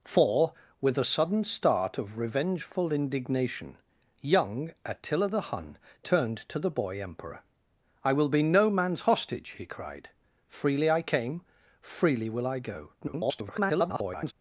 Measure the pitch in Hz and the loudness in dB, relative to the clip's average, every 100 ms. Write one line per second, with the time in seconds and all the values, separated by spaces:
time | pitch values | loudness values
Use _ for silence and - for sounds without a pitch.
0 | - - 127 120 160 - - _ 135 131 | 2 4 6 4 2 0 -20 _ 0 2
1 | 120 - 156 214 208 - - 101 92 - | 0 2 2 0 -2 2 2 2 0 -4
2 | 104 110 117 135 175 185 - - 175 147 | -6 -4 -2 0 0 -2 -4 -4 0 0
3 | 143 135 127 131 127 - 69 - _ _ | 0 -2 -2 0 0 -4 -12 -16 _ _
4 | _ _ 135 180 101 110 160 - - 104 | _ _ 2 4 4 -4 -8 -10 -10 -8
5 | - 156 196 208 - 98 76 - - _ | -2 0 0 -2 -4 -6 -8 -16 -20 _
6 | - 175 117 110 - 147 175 147 98 98 | 0 2 2 -4 -6 -4 -2 -2 -4 -4
7 | 95 87 82 - _ _ _ _ _ _ | -8 -10 -12 -14 _ _ _ _ _ _
8 | 135 139 147 151 156 180 214 196 180 180 | 0 2 4 4 6 6 4 2 0 0
9 | - 233 - - - - 90 - 71 71 | 2 2 0 -8 -10 -14 -12 -10 -10 -12
10 | - _ _ _ _ - 147 139 156 160 | -16 _ _ _ _ -2 0 2 2 2
11 | 160 143 120 170 _ _ _ _ - - | 2 -2 -2 -8 _ _ _ _ -18 2
12 | 170 123 113 113 123 131 127 82 76 _ | 2 4 0 -2 -2 -4 -6 -10 -14 _
13 | - 160 196 - 101 - 196 165 175 190 | -8 -2 -2 -4 -8 -2 0 2 0 -2
14 | 98 92 156 - | -4 -4 -8 -8